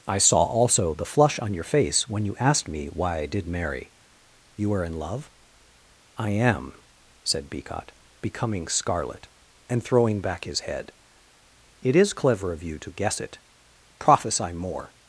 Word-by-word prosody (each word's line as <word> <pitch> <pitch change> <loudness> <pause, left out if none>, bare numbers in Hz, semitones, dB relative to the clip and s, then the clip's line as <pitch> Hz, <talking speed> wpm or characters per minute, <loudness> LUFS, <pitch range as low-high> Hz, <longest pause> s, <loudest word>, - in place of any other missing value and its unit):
I 95 -2 -1
saw 100 - +8
also 115 -9 +4
the - - -7
flush 150 0 +4
on 105 -4 -4
your 85 -4 -6
face 145 - +2
when 105 0 -3
you 100 - -5
asked 145 +4 +3
me 75 -2 -7
why 85 +2 -3
I 75 - -4
did 100 +3 -5
marry. 85 -4 -5 0.6
You 105 0 -1
are 95 -3 -1
in 85 -1 -6
love?" 90 - -8 0.9
"I 105 -2 -3
am," 115 +1 +1 0.5
said 70 0 0
Beecot, - - -10 0.3
becoming 100 -8 -5
scarlet, - - -2 0.4
and 120 -2 -1
throwing 115 -3 +3
back - - -5
his - - -2
head. - - -8 0.9
"It 130 +5 +2
is 200 +3 +7
clever 110 - 0
of 80 -1 -10
you 80 -3 -9
to - - -13
guess - - -2
it. - - -10 0.6
Prophesy - - +4
more." 90 +2 -8
100 Hz, 165 wpm, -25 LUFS, 85-120 Hz, 0.9 s, saw